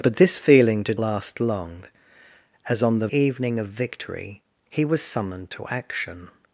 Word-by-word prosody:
But 125 -4 +2
this 185 -1 +6
feeling 120 -7 +6
did 110 +2 -3
last 110 -3 -4
long, 95 -6 -4 0.8
as 120 -1 0
on 115 -2 +3
the 110 - -1
evening 130 -5 0
of 105 - -6
victory 105 -2 -9 0.3
he 150 - -1
was 155 +1 0
summoned 95 -5 -3
to - - -11
action. 90 +1 -7
110 Hz, 155 wpm, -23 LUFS, 100-125 Hz, 0.8 s, this